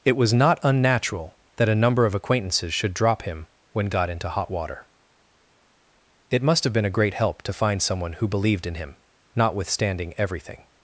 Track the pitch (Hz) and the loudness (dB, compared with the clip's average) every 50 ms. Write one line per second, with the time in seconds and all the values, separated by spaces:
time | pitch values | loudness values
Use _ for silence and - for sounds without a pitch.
0 | _ 147 123 131 123 107 113 120 135 160 170 - - 139 135 135 127 131 127 113 | _ 2 4 4 4 4 4 4 4 4 4 2 2 2 2 4 4 2 2 2
1 | - - 104 87 80 85 _ _ _ _ _ - 120 110 110 107 113 123 123 123 | -2 -4 -6 -6 -10 -10 _ _ _ _ _ 0 2 2 4 4 4 4 4 4
2 | 117 107 95 98 - - 127 127 98 92 - - - 82 - - - 101 90 - | 2 2 2 -2 0 0 0 0 0 -2 -4 -4 -4 -4 -4 -4 -4 -4 -2 2
3 | 110 113 113 - - 95 82 80 80 _ _ _ _ _ _ 110 101 101 92 95 | 2 2 2 0 -4 -10 -10 -10 -12 _ _ _ _ _ _ -4 -4 -2 0 -2
4 | 90 85 87 85 - 87 85 101 92 - 92 87 80 - - - - _ _ _ | -2 -2 -4 -8 -8 -6 -4 -6 -6 -4 -6 -6 -6 -8 -10 -14 -16 _ _ _
5 | _ _ _ _ _ _ _ _ _ _ _ _ _ _ _ _ _ _ _ _ | _ _ _ _ _ _ _ _ _ _ _ _ _ _ _ _ _ _ _ _
6 | _ _ _ _ _ _ 123 123 127 151 165 - - 135 107 113 107 101 92 113 | _ _ _ _ _ _ -2 2 2 2 2 2 0 0 2 2 0 2 2 2
7 | 107 101 - - 113 95 80 - _ - 98 - 110 107 101 95 - - 98 92 | 0 0 2 0 -2 -2 -2 -4 _ -8 -4 0 0 0 0 0 -2 -2 -2 -4
8 | 87 85 80 - 117 101 104 101 98 110 104 90 - 87 82 80 80 71 - _ | -4 -6 -4 -4 -4 -2 0 0 2 2 0 0 -2 -6 -8 -8 -10 -12 -14 _
9 | _ _ _ _ _ _ _ 117 - 110 82 101 95 - - - 110 101 95 87 | _ _ _ _ _ _ _ 0 0 2 2 -2 -4 -4 -2 0 0 0 0 -2
10 | 87 82 - - 104 92 92 80 - - 92 - - _ _ _ | -6 -6 -4 -4 -4 -2 -4 -8 -8 -12 -16 -16 -20 _ _ _